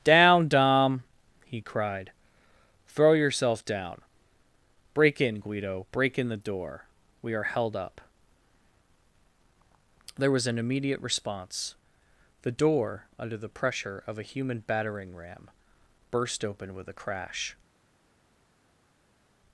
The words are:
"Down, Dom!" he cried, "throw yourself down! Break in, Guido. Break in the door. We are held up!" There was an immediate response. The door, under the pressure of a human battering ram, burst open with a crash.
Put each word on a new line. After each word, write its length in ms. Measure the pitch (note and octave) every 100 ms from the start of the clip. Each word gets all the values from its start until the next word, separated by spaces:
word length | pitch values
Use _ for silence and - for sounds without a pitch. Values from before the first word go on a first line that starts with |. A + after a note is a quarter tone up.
"Down, 440 | D3+ D#3+ F3 F3 D#3+
Dom!" 560 | C#3 C3+ C3+ C3+ C3 - _ _ _
he 160 | _ A#2
cried, 500 | - A#2 G#2 G2 F#2+ _ _ _ _ _ _ _ _
"throw 180 | - D#3
yourself 500 | D#3+ D3 - B2 A2+
down! 380 | - G2+ F2+ - _ _ _ _ _ _ _ _ _
Break 260 | - D3+ -
in, 180 | C3 G#2+
Guido. 460 | G#2 G#2 G2 F#2 F#2+
Break 260 | B2 C3 C3
in 100 | B2
the 100 | G#2+
door. 500 | G#2 F#2+ E2 C2+ - _ _ _
We 140 | A#2
are 180 | A2 G#2
held 220 | - A2+
up!" 260 | G2+ F#2 - - _ _ _ _ _ _ _ _ _ _ _ _ _ _ _ _ _ _ _ - -
There 140 | C#3
was 160 | C3 A#2+
an 100 | A#2
immediate 420 | A#2 C3+ C3+ C3+
response. 760 | B2 - A2+ G2 F#2 - - - _ _ _ _ _ _
The 100 | B2+
door, 540 | A#2+ D#3 D3+ G#2 G2+ - -
under 180 | A#2 A2
the 120 | G#2+
pressure 540 | - C3 - G2+ G2 -
of 100 | G#2+
a 80 |
human 360 | G#2 C3+ C3 A#2+
battering 540 | - A2 G#2+ G#2 F#2+
ram, 360 | F2 E2+ F2+ - _ _ _ _ _ _
burst 340 | A#2+ A#2+ -
open 300 | G#2+ G2+ F#2+
with 140 | F#2 F#2
a 100 | -
crash. 580 | - F#2+ F2+ - - - _ _ _ _ _ _ _ _ _ _ _ _ _ _ _ _ _ _ _